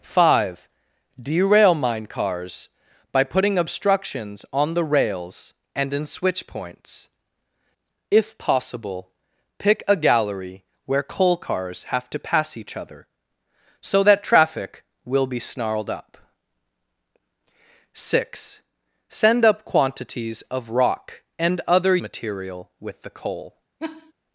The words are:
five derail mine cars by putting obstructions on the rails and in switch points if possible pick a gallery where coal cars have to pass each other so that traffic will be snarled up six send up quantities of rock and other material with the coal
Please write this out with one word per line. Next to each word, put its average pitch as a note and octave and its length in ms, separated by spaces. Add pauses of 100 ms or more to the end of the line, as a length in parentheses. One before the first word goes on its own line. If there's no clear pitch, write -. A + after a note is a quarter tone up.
five B2 640 (540)
derail F#3+ 540
mine A#2 320
cars F#2 640 (420)
by C3+ 120
putting F#3+ 360
obstructions C#3+ 920
on D3 220
the E3+ 100
rails A2 720 (220)
and C#3 180
in D3 120
switch - 420
points - 640 (1000)
if G#3+ 280
possible A2+ 720 (500)
pick G#3+ 280
a G3+ 80
gallery G#2 680 (220)
where C#3 180
coal F3+ 340
cars F#2 480
have - 240
to D3+ 100
pass - 380
each - 180
other D#2 320 (720)
so - 240
that G3+ 200
traffic - 600 (220)
will C3 220
be B2+ 120
snarled A2 500
up - 280 (1800)
six - 680 (520)
send A3+ 300
up A3 220
quantities B2+ 800
of B2 260
rock A#2 540 (140)
and F3 300
other F#3 320
material F#2+ 800
with G#2 240
the G#2 60
coal F2 460 (800)